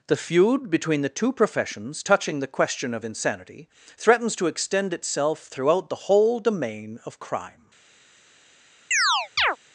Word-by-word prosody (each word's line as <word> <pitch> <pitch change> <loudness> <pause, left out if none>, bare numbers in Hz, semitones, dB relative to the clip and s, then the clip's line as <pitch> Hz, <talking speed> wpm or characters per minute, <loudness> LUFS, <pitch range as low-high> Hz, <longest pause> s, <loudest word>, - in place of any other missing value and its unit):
The 155 - +3
feud 210 - +2
between 155 -2 0
the 140 - -4
two 230 +4 0
professions 180 - -2
touching 195 -6 +2
the 135 - -4
question 155 -8 -2
of 115 0 -8
insanity 110 - -6 0.3
threatens 230 -1 +4
to 180 - -1
extend 195 +4 -1
itself 155 -1 -2
throughout 155 +8 0
the - - -9
whole 215 +5 +4
domain 115 - -4
of - - -14
crime. - - -9
165 Hz, 130 wpm, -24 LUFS, 140-205 Hz, 0.3 s, threatens